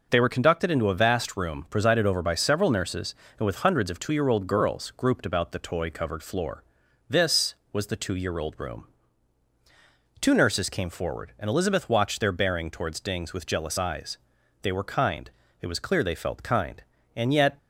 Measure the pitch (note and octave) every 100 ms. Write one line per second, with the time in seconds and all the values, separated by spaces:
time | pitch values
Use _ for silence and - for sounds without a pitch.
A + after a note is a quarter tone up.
0 | _ A#2+ A#2+ B2+ C3+ E3+ F#3 C#3+ G#2 F2+
1 | A2+ A#2+ - - E2+ C#2+ - G#2+ A2 A2+
2 | G2+ F2+ E2+ E2 - D3+ G3+ G#2 E2+ F#2
3 | F#2 - - _ G#2 - F#3 D#3+ F#2 F2
4 | - D3+ C#3 A2 F#2+ G2+ A#2+ A1+ - -
5 | B2+ B2 F#2+ F2 E2 F2 - E2+ E2 -
6 | D#2+ D#2+ - F#2+ D#2 - _ _ _ _
7 | _ D3 E3 - - - _ G#2 - A2
8 | - F#2 F2+ E2+ D#2 - C#2 A1+ - _
9 | _ _ _ _ _ _ _ _ _ _
10 | _ - - C4 B2 - F#2 - F2+ -
11 | F2 A#1+ - - G#2 C#3 F#3+ F#3+ - A2
12 | G2+ - G#2 F2 G2 F2 E2 - E2 D#2+
13 | - F2+ E2 F#2 - F#2 D#2+ F#2+ F2+ D2
14 | - - _ _ _ _ G2+ F#2 - -
15 | B2 D2 - _ _ _ F#2+ E2+ - F#3
16 | F#2+ D#2 - A#1+ - A#2 D2 - _ _
17 | _ - A#2+ D3 C#3+ -